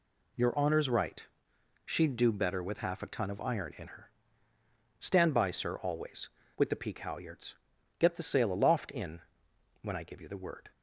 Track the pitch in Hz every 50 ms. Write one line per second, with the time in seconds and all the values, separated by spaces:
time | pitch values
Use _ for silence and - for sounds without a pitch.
0 | _ _ _ _ _ _ _ - 120 120 - 147 143 147 151 156 147 135 120 104
1 | 85 80 - - - - _ _ _ _ _ _ _ _ _ _ _ - - -
2 | 160 151 127 113 120 117 104 95 98 90 90 92 87 95 107 - - 95 92 -
3 | 101 - - - 104 98 101 104 - 123 120 104 87 76 - - 85 - - -
4 | - - _ _ _ _ _ _ _ _ _ _ _ _ _ _ _ _ _ _
5 | - - - 180 170 165 135 120 101 92 85 - - 87 92 - - 92 85 82
6 | 82 - - - - - _ _ _ _ _ - 147 - 113 - - 110 92 -
7 | - 92 78 80 90 85 85 _ - - - _ _ _ _ _ _ _ _ _
8 | - 175 - - 165 - - 139 120 104 92 98 120 147 165 - - - - 127
9 | 95 80 82 82 - _ _ _ _ _ _ _ _ _ _ _ - 104 92 85
10 | 82 - 85 80 80 76 98 95 92 85 - - _ - _ _